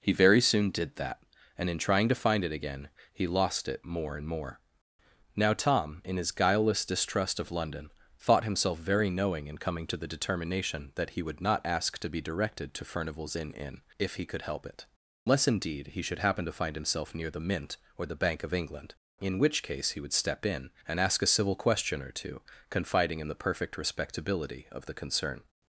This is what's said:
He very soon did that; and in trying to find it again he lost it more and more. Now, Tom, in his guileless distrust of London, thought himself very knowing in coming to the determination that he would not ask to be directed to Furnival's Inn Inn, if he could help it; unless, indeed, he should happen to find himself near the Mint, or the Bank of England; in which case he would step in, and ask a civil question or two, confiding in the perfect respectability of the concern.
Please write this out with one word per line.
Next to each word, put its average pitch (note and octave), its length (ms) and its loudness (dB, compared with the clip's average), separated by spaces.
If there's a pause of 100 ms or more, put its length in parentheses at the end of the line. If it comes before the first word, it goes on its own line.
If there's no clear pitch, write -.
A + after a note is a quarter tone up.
He G2 120 4
very G2 280 10
soon G#2 300 4
did E2+ 240 -4
that; C2+ 260 -6 (360)
and F2+ 120 -2
in E2+ 80 -2
trying G2+ 320 4
to - 60 4
find G#2+ 280 2
it D#2+ 80 -2
again C#2+ 380 -6 (240)
he F#2 140 0
lost F#2 400 2
it - 180 -6
more D#2+ 320 -4
and D2 100 -6
more. D#2+ 320 -4 (760)
Now, G#2+ 180 4
Tom, E2+ 500 2
in F#2 140 -2
his E2+ 140 0
guileless G#2 540 4
distrust - 540 0
of - 120 -6
London, D2+ 400 -4 (280)
thought - 240 6
himself F#2+ 360 0
very G2 300 2
knowing F2+ 380 0
in D2+ 100 -10
coming E2+ 300 -4
to - 100 -4
the D#2+ 100 -6
determination E2 880 -4
that E2+ 160 -2
he F2 100 -4
would D#2 180 -6
not G2 260 0
ask E2+ 340 -2
to F2 100 -6
be D#2+ 100 -4
directed D#2+ 540 -4
to - 120 -8
Furnival's D#2 520 -6
Inn D#2 160 -4
Inn, C#2 300 -10 (160)
if - 180 -2
he F2 100 -4
could - 160 -8
help D2+ 240 -6
it; - 200 -14 (400)
unless, C3+ 220 6
indeed, E2 400 0
he F2 140 -4
should E2+ 180 -4
happen F#2 260 2
to E2 60 -2
find D#2 260 -2
himself D2+ 360 -2
near E2 160 -4
the D2+ 100 -8
Mint, E2 360 -2 (220)
or F2 80 -4
the D#2 100 -6
Bank E2 260 0
of E2 120 -2
England; D2+ 400 -4 (260)
in F#2+ 180 0
which D3+ 240 4
case - 280 -4
he - 100 -6
would C#2+ 140 -6
step - 320 0
in, C#2+ 240 -2 (180)
and E2 100 -2
ask F#2+ 240 2
a F#2+ 120 4
civil G2 220 2
question - 460 2
or C2+ 100 -10
two, - 280 -10 (300)
confiding E2+ 500 2
in D2+ 80 -6
the C#2+ 80 -4
perfect - 400 -2
respectability D#2 960 -4
of - 140 -10
the D2+ 80 -8
concern. C2+ 480 -4 (260)